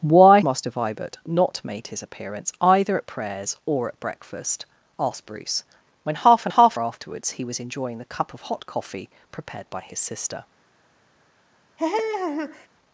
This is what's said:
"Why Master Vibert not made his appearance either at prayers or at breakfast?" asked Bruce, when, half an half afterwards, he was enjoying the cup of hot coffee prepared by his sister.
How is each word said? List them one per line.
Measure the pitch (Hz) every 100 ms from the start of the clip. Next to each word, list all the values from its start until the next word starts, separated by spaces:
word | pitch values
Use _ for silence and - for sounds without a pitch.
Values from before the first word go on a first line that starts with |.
"Why | 151 165 190 202
Master | 160 131 127
Vibert | 123 113 107 - - 160
not | 170 180 -
made | - 107 -
his | -
appearance | 104 - 98 104 - _
either | 180 190 196 190
at | -
prayers | - 107 98 101 - -
or | 143 117
at | -
breakfast?" | 113 - - - - - - _ _ -
asked | 135 - -
Bruce, | 107 - - - _ _ _
when, | 151
half | 156 240 233 202
an |
half | - 233 -
afterwards, | 117 - - - -
he | -
was | 123 120
enjoying | 123 139 127 117
the |
cup | 120 - 160
of | -
hot | - 226 -
coffee | 123 - 98 - _ _
prepared | - - 107 -
by | 92
his | - -
sister. | - 110 - - - _ _ _ _ _ _ _ _ _ _ _ _ _ 320 427 440 415 359 285 294 - _ _ _